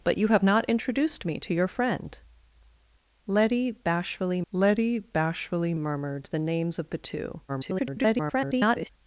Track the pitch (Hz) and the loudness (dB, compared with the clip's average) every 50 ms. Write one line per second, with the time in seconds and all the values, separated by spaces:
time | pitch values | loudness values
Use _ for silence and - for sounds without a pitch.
0 | _ 180 - - 208 214 220 196 196 190 202 220 - - 233 226 - - 226 269 | _ 0 2 2 4 4 6 6 6 6 4 4 4 2 0 0 0 -2 0 0
1 | 294 311 - - - 175 156 - - - 165 165 180 185 - - 247 254 185 - | 0 0 -2 -4 -4 -4 -4 -4 -4 -2 0 0 0 0 0 -2 0 0 0 -2
2 | - - - - - - - _ _ _ _ _ - _ _ _ _ _ _ _ | -6 -10 -14 -16 -20 -20 -20 _ _ _ _ _ -20 _ _ _ _ _ _ _
3 | _ _ _ _ _ - 196 208 220 220 240 240 254 254 220 - _ 170 170 175 | _ _ _ _ _ 0 2 4 4 4 2 0 0 -2 -4 -2 _ 0 0 0
4 | 180 - - - 190 180 180 180 170 _ - 185 190 202 208 220 226 233 240 220 | -2 -4 -6 -4 -2 -2 0 -2 -2 _ 0 2 4 4 4 2 2 0 -2 -2
5 | 196 _ - 160 160 160 170 - - - 180 170 170 170 170 160 151 151 147 143 | -6 _ -2 0 0 0 -2 -6 -6 -4 -2 -2 0 0 -2 -2 -2 -2 -4 -4
6 | 143 143 139 143 139 - - 156 156 160 165 165 165 170 165 - 156 - - 160 | -4 -6 -6 -8 -8 -4 -4 -2 0 0 0 0 -2 -2 -4 -4 -6 -6 -8 -8
7 | - - - 156 - - - - - - 139 131 131 - 185 185 - 240 135 208 | -8 -8 -8 -6 -8 -8 -10 -12 -8 -8 -6 -6 -4 -4 -4 -4 -2 -4 -2 0
8 | - 220 220 247 156 147 - 262 269 - 254 254 214 220 240 240 240 - _ _ | 0 2 2 0 -2 -2 -2 -2 -2 -2 0 0 2 2 2 0 -4 -10 _ _
9 | _ | _